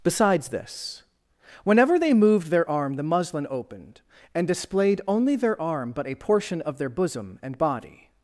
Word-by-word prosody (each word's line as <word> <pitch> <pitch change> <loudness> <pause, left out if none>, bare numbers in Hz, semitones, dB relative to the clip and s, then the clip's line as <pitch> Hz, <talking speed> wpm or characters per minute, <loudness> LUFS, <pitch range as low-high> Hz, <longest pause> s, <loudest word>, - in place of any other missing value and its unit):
Besides 175 - +3
this, - - -9 0.6
whenever 245 - +6
they 325 -5 +3
moved 210 -6 +5
their 170 -1 +2
arm 145 -2 -2
the 145 - -6
muslin 165 -2 -2
opened 130 -3 -11 0.3
and 170 +1 -1
displayed 195 +2 +1
only 240 +8 +2
their 235 -4 0
arm, 155 -7 -4
but 140 +2 -7
a 135 - -6
portion 205 +2 -1
of 150 -3 -7
their 140 -2 -4
bosom 120 - -5
and 130 0 -11
body. 140 -8 -4
170 Hz, 170 wpm, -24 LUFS, 145-210 Hz, 0.6 s, whenever